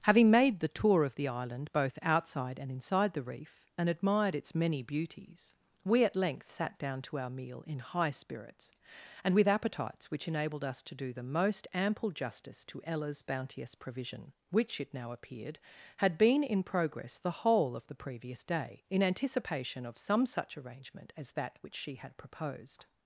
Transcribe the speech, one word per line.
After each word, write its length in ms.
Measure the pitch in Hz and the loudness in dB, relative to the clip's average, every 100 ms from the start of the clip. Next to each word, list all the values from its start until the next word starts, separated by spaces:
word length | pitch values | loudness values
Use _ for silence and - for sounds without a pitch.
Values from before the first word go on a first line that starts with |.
Having 260 | - 208 220 | 8 10 10
made 300 | 226 269 185 | 10 6 4
the 60 | 156 | -4
tour 360 | - 214 185 | 2 4 6
of 100 | 139 | 4
the 140 | - 139 | 0 -4
island 420 | 120 123 123 147 | -2 -4 -6 -2
both 260 | 151 135 - | 0 0 0
outside 560 | 170 160 - 147 127 139 | 2 2 2 -4 -4 -6
and 140 | 135 | -8
inside 420 | 131 - 190 208 | -8 0 2 4
the 80 | 156 | 0
reef, 460 | 123 123 151 _ _ - | -6 -10 -12 _ _ -2
and 100 | 170 | 0
admired 460 | 165 196 208 202 | 2 2 4 2
its 220 | 147 - | 0 -2
many 260 | 165 165 147 | 0 2 0
beauties, 720 | 117 147 165 - - 165 - _ _ _ | -2 -4 -4 -8 -18 -20 -20 _ _ _
we 180 | 185 240 | 0 4
at 120 | 233 | 4
length 340 | 190 185 127 - | 2 0 -2 -10
sat 300 | - 165 - | -6 -6 -4
down 240 | 143 131 | -6 -4
to 160 | - 147 | -6 -6
our 100 | 127 | -6
meal 320 | 131 127 127 - | -6 -10 -10 -8
in 100 | 143 | -8
high 320 | 120 175 160 | -4 0 0
spirits, 640 | 135 - 127 113 _ - _ - - - - | -2 -10 -10 -12 _ -20 _ -20 -20 -20 -4
and 120 | 190 | 2
with 120 | 185 196 | 4 6
appetites 600 | 208 165 - 113 - - | 4 0 -4 -6 -8 -8
which 180 | 151 - | -6 -4
enabled 360 | 156 151 147 | -2 -2 -4
us 180 | 139 127 | -6 -6
to 140 | - | -12
do 180 | 135 131 | -8 -8
the 80 | 123 | -6
most 460 | 123 151 196 208 - | -2 2 2 0 -4
ample 380 | 180 196 214 208 | -2 0 0 -4
justice 560 | 156 123 - 131 - | -2 -6 -6 -16 -16
to 160 | - - | -14 -12
Ella's 380 | - 160 147 143 | -4 -4 -4 -6
bounteous 540 | - 135 131 - 123 | -4 -4 -4 -8 -12
provision, 580 | - - 123 120 120 123 _ _ | -10 -10 -8 -8 -10 -14 _ _
which, 320 | 196 240 - | 0 0 -6
it 120 | 135 | -8
now 180 | 135 120 | -8 -8
appeared, 480 | 120 - 120 117 156 - - - - | -10 -12 -10 -10 -12 -20 -20 -20 0
had 200 | 196 160 | 2 6
been 260 | 220 285 | 6 6
in 200 | 294 196 | 4 0
progress 560 | 185 180 160 - - - | 0 0 0 -2 -12 -4
the 260 | 180 - | -4 2
whole 300 | 233 226 135 | 4 4 4
of 100 | 120 | -2
the 100 | - | -10
previous 480 | 143 - 120 123 123 | -10 -8 -8 -10 -12
day, 380 | - 170 127 - _ | -2 -2 -2 -10 _
in 140 | 190 | 2
anticipation 840 | 190 190 269 - - 143 127 131 | 4 2 0 -2 -2 -4 -4 -6
of 140 | 120 - | -8 -10
some 260 | - 214 | 0 2
such 320 | 254 - - - | 2 -2 -6 -12
arrangement 560 | 127 123 131 - - | -12 -14 -16 -16 -16
as 180 | - 135 | -12 -8
that 260 | - 127 _ | -6 -6 _
which 140 | - | -14
she 200 | - - | -10 -10
had 220 | 131 131 - | -10 -14 -16
proposed. 680 | - - 156 127 123 - - _ | -18 -8 -8 -8 -12 -16 -20 _